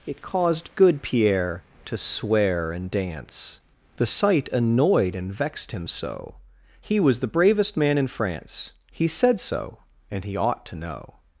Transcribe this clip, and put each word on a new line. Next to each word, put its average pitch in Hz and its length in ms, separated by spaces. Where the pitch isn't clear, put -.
It 143 160
caused 170 520
good 175 280
PIERRE 95 580
to 113 120
swear 98 720
and 90 180
dance, 87 680
The 120 100
sight 196 420
annoyed 120 640
and 92 180
vexed 139 420
him 85 140
so; - 500
He 214 180
was 135 200
the 117 160
bravest 202 420
man 147 220
in 135 80
France, - 640
He 160 160
said 240 320
so, - 380
and 98 140
he 98 120
ought 101 300
to - 100
know. 80 420